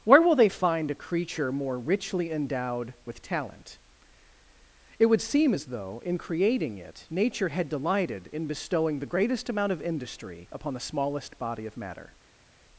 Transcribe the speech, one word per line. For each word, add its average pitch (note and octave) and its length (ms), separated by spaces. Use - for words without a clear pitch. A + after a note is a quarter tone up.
Where C#4 180
will E4 140
they A#3 140
find E3 440
a C#3 40
creature D#3+ 560
more C3+ 260
richly E3+ 540
endowed B2+ 600
with - 160
talent? - 580
It A3+ 80
would A3+ 140
seem C#4+ 320
as D#3+ 140
though, G#2+ 380
in F3+ 140
creating F3 600
it, E2 320
nature F#3 400
had D3+ 200
delighted D3 580
in D#3+ 180
bestowing D3+ 540
the C3+ 60
greatest A3+ 420
amount G3+ 240
of D#3+ 100
industry A#2+ 680
upon C#3+ 240
the B2 60
smallest C#3+ 580
body A2+ 280
of G#2+ 100
matter. F2 380